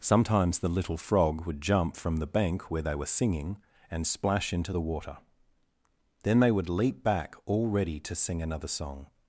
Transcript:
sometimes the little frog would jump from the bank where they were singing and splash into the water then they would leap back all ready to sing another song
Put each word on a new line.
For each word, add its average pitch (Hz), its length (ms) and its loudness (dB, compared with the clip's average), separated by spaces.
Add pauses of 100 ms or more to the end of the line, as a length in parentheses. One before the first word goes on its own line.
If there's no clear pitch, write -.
sometimes 104 560 4
the - 80 0
little 87 300 0
frog 82 480 2
would 76 160 -6
jump 87 340 2
from 82 220 -2
the 78 80 0
bank 95 460 -2
where 80 100 -2
they 76 140 -2
were 71 100 -4
singing 92 560 -2 (300)
and 82 160 -2
splash - 440 0
into 90 220 -2
the 85 80 -2
water 78 380 -6 (1040)
then 110 160 4
they 123 120 6
would 92 180 2
leap 104 340 0
back 92 320 0 (100)
all 110 220 0
ready 92 320 0
to - 160 -8
sing 85 260 -4
another 80 260 -4
song 69 400 -8 (200)